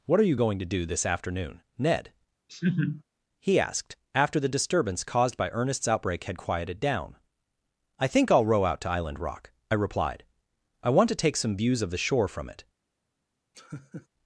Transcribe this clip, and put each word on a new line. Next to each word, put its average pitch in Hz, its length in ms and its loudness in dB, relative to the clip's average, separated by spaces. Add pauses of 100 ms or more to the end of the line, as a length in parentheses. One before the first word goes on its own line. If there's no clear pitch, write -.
"What 170 120 4
are 220 40 6
you 175 120 4
going 107 260 2
to 92 60 -4
do 87 200 0
this 80 200 -4
afternoon, 90 560 -4 (160)
Ned?" 147 360 -2 (1300)
he 190 200 2
asked, - 360 -4 (180)
after 143 260 2
the 135 100 0
disturbance 127 560 -2
caused 120 320 0
by 92 140 -2
Ernest's 127 360 -2
outbreak 104 380 -2
had 95 140 -8
quieted 87 440 -6
down. 123 360 -4 (800)
"I 135 80 0
think 254 240 2
I'll 127 160 6
row 107 180 4
out 85 160 0
to 92 80 -6
Island 82 300 -4
Rock," 76 320 -8 (180)
I 110 60 2
replied. 95 520 -2 (580)
"I 123 80 2
want 190 180 6
to 220 80 -2
take 156 200 0
some 107 200 -2
views 117 260 0
of 90 80 -2
the 87 80 -4
shore 117 300 0
from 69 200 -8
it." - 160 -18 (1600)